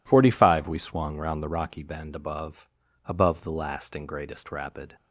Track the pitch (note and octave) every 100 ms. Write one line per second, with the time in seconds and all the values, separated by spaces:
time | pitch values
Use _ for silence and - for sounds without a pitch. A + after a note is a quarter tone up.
0 | - C3 C3 - G2 D#2+ D#2 D#2 - E2
1 | D#2 D2+ D#2+ D#2 D2+ E2 D#2+ - D2+ D#2+
2 | D#2 D2 D2+ D2+ D#2 - _ _ _ _
3 | - F2 F2+ E2 - D#2+ D2+ C#2 - D2+
4 | D2+ D2 C#2+ - - D2 C#2 - C#2+ _
5 | _